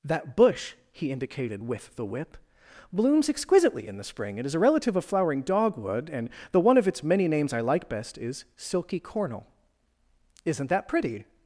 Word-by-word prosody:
That 150 -3 -4
bush," 245 0 +5 0.2
he 155 -6 -5
indicated 125 -5 -6
with 115 -3 -8
the - - -6
whip, - - -8 0.6
"blooms 280 +10 +4
exquisitely 300 - +4
in 100 -1 -11
the 100 - -11
spring. 100 0 -8
It 120 - -6
is 140 - -4
a 165 - 0
relative 255 -3 +4
of 180 - 0
flowering 170 -9 +1
dogwood, 195 -2 -1
and 120 -5 -6 0.2
the 185 - +6
one 250 +7 +7
of 240 - +5
its 185 - -1
many 180 +4 +3
names 150 -4 0
I 115 - -1
like 160 +9 0
best 110 0 -8
is 120 +4 -8
silky 185 0 -4
cornel. 205 +2 -6 1.0
Isn't 145 -4 -2
that 190 +2 0
pretty?" 335 +1 -2
165 Hz, 185 wpm, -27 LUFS, 130-215 Hz, 1.0 s, one